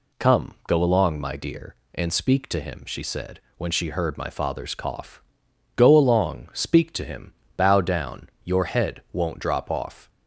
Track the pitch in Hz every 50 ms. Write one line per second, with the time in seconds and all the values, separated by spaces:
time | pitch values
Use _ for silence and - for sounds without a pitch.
0 | _ _ _ _ - 127 127 92 64 - - _ _ - 90 82 87 87 90 95
1 | 98 87 78 73 69 67 - 69 71 73 - - - - - _ _ _ - -
2 | 87 85 - - - 127 131 135 - _ - 80 71 76 62 - - - - -
3 | 69 - - 71 57 - - - _ _ _ _ 82 87 85 - 87 78 71 90
4 | 87 80 71 - 71 - - - 76 69 67 67 65 69 - - - 69 - -
5 | - - - - _ _ _ _ _ _ _ _ _ _ _ - 120 127 151 151
6 | 143 123 120 110 90 76 69 64 - - - - - - - 165 165 - - -
7 | 76 69 71 57 50 - _ _ _ _ _ - 92 98 98 101 92 90 90 82
8 | 71 62 - - - - _ _ _ 87 90 92 90 - - 123 107 76 - -
9 | _ _ - 90 85 82 - - - 82 73 69 - - 80 71 57 - - -
10 | - _ _ _ _